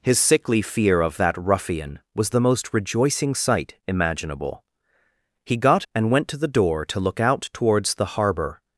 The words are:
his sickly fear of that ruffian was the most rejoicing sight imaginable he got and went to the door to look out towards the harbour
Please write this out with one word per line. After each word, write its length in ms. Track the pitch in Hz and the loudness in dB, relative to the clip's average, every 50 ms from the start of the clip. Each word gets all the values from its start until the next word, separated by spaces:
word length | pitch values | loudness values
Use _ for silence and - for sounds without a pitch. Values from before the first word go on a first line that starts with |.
| _ | _
his 140 | 127 123 | 2 2
sickly 460 | - - - 156 147 _ - 117 110 98 | 4 4 4 4 2 _ 2 0 0 0
fear 380 | - - 117 107 98 92 85 | -2 -2 2 4 4 4 4
of 160 | 82 82 76 | 2 0 0
that 200 | - 95 85 80 | 0 0 0 0
ruffian 600 | 90 90 95 98 92 - - 90 78 76 71 76 - _ _ _ | 0 0 0 0 0 0 -6 -6 -6 -6 -10 -14 -16 _ _ _
was 160 | - 107 - | -4 -4 0
the 100 | - 123 | 0 2
most 320 | 123 127 127 123 - - - | 2 2 2 0 -2 -4 -4
rejoicing 640 | 113 98 - - 113 127 143 - - 151 139 131 | -4 -4 -2 0 0 0 0 0 -2 -4 -4 -2
sight 400 | - - - 120 90 69 - - _ _ | -2 0 0 0 0 -2 -6 -16 _ _
imaginable 760 | - 95 90 85 82 80 76 - 78 73 69 73 67 - - _ _ _ _ _ _ _ _ _ _ _ _ _ _ _ _ _ | -4 -2 0 0 0 -2 -4 -6 -8 -8 -6 -6 -8 -8 -10 _ _ _ _ _ _ _ _ _ _ _ _ _ _ _ _ _
he 120 | - 127 | -6 -4
got 280 | 117 113 131 156 190 - _ | 0 2 2 2 2 0 _
and 200 | _ 113 110 113 | _ -2 0 2
went 160 | 123 139 - - | 2 0 0 -2
to 80 | - | -4
the 100 | 139 156 | -4 -6
door 380 | 151 127 127 98 85 80 78 76 | 0 2 2 2 2 0 -2 -6
to 160 | - - 104 | -6 -4 -2
look 180 | 92 92 - - | -2 -2 -2 0
out 300 | 113 123 135 - - - | 0 0 0 0 -4 -12
towards 420 | - - 123 113 104 104 98 - - | -6 0 2 2 2 2 0 -2 -2
the 200 | - 104 98 - | -2 -4 -4 -2
harbour 440 | - 104 101 92 87 80 71 78 _ _ _ _ | 0 0 0 0 -2 -4 -6 -8 _ _ _ _